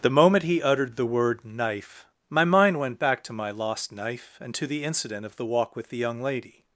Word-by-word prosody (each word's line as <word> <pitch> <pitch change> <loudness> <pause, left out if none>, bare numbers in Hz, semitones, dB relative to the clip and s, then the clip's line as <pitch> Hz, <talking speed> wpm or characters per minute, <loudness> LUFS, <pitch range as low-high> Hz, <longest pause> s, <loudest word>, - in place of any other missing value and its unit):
The - - +4
moment 175 +8 +7
he 170 0 +1
uttered 135 -3 +2
the 125 - -1
word 120 0 0
"knife" 110 -2 -6 0.2
my 155 +2 +4
mind 190 -1 +6
went 130 -4 -4
back 130 -2 +1
to - - -10
my 105 -2 -5
lost 110 +2 -4
knife 115 +4 -8
and 120 - -11
to - - -2
the 150 0 -5
incident 110 -9 -2
of - - -18
the 120 - -6
walk 115 0 -1
with 115 - -10
the 125 - -9
young 120 0 -3
lady. 130 -3 -6
120 Hz, 230 wpm, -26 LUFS, 115-145 Hz, 0.2 s, moment